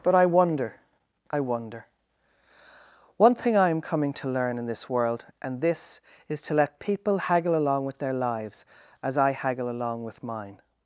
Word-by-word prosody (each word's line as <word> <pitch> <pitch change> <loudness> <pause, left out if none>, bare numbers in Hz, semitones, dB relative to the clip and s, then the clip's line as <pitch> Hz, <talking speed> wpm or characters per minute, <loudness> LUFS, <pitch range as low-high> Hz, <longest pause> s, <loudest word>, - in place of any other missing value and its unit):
But 180 - +5
I 180 0 +8
wonder 170 - +2 0.5
I 145 - +1
wonder. 115 -4 -4 1.3
One 230 +5 +8
thing 235 -2 +1
I 190 -3 +6
am 160 -1 0
coming 150 -2 -1
to 135 - -5
learn 125 -1 -1
in 120 - -5
this 115 +1 -4
world, 120 -2 0 0.2
and 130 -1 -6
this 165 -1 -1 0.3
is 150 0 -5
to 155 - -4
let 145 -1 +2
people 200 0 0
haggle 175 -1 +2
along 140 -3 +1
with 135 0 -8
their 135 -2 -2
lives 115 -5 -4 0.4
as 135 +2 -3
I 135 -1 +5
haggle 130 -2 -3
along 120 -1 -4
with 115 +2 -12
mine. 105 -5 -9
135 Hz, 175 wpm, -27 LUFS, 120-165 Hz, 1.3 s, I